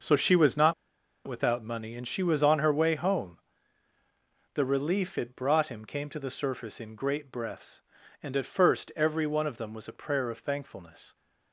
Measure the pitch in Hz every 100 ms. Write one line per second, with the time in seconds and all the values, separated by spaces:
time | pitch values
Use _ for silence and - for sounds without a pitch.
0 | - 147 - 180 147 151 156 - _ _
1 | _ _ 139 123 127 120 110 117 110 120
2 | 123 - 180 151 147 151 151 147 160 151
3 | 170 185 92 87 _ _ _ _ _ _
4 | _ _ _ _ _ - 131 139 147 202
5 | 180 - 123 - 131 156 151 110 110 147
6 | 147 151 131 - 139 123 113 - 110 110
7 | 139 147 139 123 113 95 - - _ _
8 | - _ 143 135 131 - 180 123 - -
9 | 156 156 151 151 151 120 110 110 107 -
10 | - 143 123 113 - 143 135 101 85 85
11 | - _ _ _ _